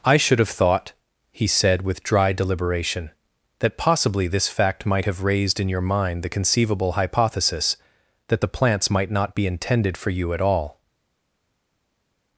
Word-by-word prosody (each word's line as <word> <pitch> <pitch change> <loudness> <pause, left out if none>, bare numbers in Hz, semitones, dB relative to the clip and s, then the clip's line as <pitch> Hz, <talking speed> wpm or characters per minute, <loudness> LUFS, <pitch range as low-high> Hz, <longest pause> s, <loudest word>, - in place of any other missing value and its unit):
"I 135 +3 +6
should 130 -4 +4
have 110 -3 +3
thought," 90 -1 +1 0.4
he - - -3
said 95 -2 +3
with 95 -1 -4
dry 95 -3 +2
deliberation, 90 -3 -3 0.5
"that - - -1
possibly 110 - +1
this 95 +2 +1
fact 95 - -1
might 95 -2 0
have 95 -3 -4
raised 100 0 +1
in 100 -2 -1
your 90 -1 -2
mind 95 -2 -2
the 90 - -5
conceivable 95 0 +1
hypothesis 110 +4 +1 0.5
that - - 0
the - - 0
plants 110 -4 +1
might 95 0 0
not 100 -1 -2
be 100 -2 0
intended 95 +2 -1
for 105 - -5
you 90 -2 -3
at 85 - -4
all." 95 -6 -1
95 Hz, 160 wpm, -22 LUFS, 90-105 Hz, 0.5 s, I